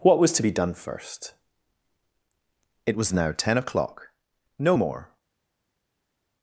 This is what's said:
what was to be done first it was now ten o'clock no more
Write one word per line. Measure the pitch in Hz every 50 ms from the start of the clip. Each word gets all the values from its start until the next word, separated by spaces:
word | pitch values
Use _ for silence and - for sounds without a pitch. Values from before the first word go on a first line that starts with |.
| -
what | 185 170
was | 156 175 160 -
to | -
be | 117 107
done | 90 101 90 90 85
first | - - - - - - - - - - - _ _ _ _ _ _ _ _ _ _ _ _ _ _ _ _ _ _ _ _ _ _ _ _ _ _ _ _ _ _ _
it | - 104
was | 110 110 - 92
now | 90 85 80
ten | 78 - - 110 113
o'clock | 127 127 - - 92 67 - - - - - _ _ _ _ _ _ _ _ _ -
no | 139 165 180
more | 139 95 76 60 60 - - _ _ _ _ _ _ _ _ _ _ _ _ _ _ _ _ _ _ _ _ _ _ _ _ _ _